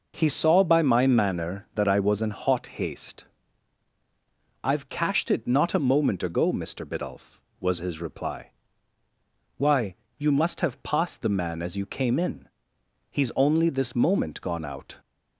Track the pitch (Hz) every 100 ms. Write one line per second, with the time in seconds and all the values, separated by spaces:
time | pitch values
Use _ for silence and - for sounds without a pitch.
0 | _ - 156 - 156 175 175 165 151 120
1 | 135 120 101 90 85 98 - - 101 101
2 | 98 104 110 104 - 127 - - 87 71
3 | - - - _ _ _ _ _ _ _
4 | _ _ _ _ _ _ 127 147 - -
5 | 170 202 - 165 120 131 170 185 131 139
6 | 143 92 92 104 170 117 82 - 73 82
7 | 69 64 - _ _ _ 92 85 90 78
8 | 82 - 78 71 - _ _ _ _ _
9 | _ _ _ _ _ _ 143 139 104 -
10 | _ _ 147 143 165 - 151 - - 151
11 | 170 - 107 98 87 82 87 98 98 -
12 | 127 135 175 71 - _ _ _ _ _
13 | _ - 127 - 139 160 165 131 127 120
14 | 139 196 82 76 90 85 76 69 - -
15 | _ _ _